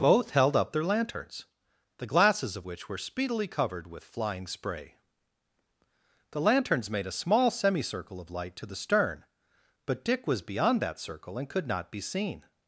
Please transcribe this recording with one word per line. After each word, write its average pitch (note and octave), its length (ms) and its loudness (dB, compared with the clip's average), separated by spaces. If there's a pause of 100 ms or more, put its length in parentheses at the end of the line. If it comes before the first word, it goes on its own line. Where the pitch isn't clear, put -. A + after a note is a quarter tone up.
Both F#3 300 6
held C#3+ 240 4
up G#2 180 2
their D#3 100 0
lanterns, G3+ 600 -4 (540)
the B2 80 -8
glasses D#3 500 4
of F2+ 100 -8
which F2+ 240 -10
were G2 80 -4
speedily A#3 520 -4
covered F#2 400 -2
with E2 160 -12
flying G2 420 -4
spray. E2 480 -8 (1400)
The D3+ 100 -4
lanterns F3+ 480 2
made G2+ 160 0
a F#2 60 -6
small A3+ 400 4
semicircle G#2+ 720 -2
of E2 100 -14
light F2 260 -6
to - 100 -10
the G2+ 100 -10
stern, C#3+ 480 0 (640)
but - 180 -2
Dick B3+ 200 0
was A#2+ 160 0
beyond E3 400 0
that E2 200 -4
circle F2+ 360 -10
and C#3 120 -6
could E3+ 180 -2
not F#2 240 -2
be G#2+ 100 -8
seen. F#3 440 -6 (220)